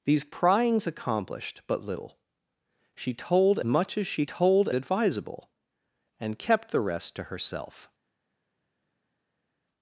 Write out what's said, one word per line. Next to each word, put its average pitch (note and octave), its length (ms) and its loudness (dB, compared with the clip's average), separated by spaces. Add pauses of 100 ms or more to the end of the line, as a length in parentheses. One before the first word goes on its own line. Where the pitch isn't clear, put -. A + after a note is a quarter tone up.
These D3 200 2
pryings A3 640 2
accomplished - 800 -6
but - 160 -2
little. G2+ 340 -8 (800)
She - 180 -4
told F#3+ 500 4
much C#3+ 340 0
as G#3 100 -2
she - 180 -2
told F#3+ 500 4
advisable, C#3 760 -2 (720)
and A2 200 -6
kept - 320 0
the C#3 100 2
rest F2 340 -4
to G2+ 100 -8
herself. - 640 -10 (1900)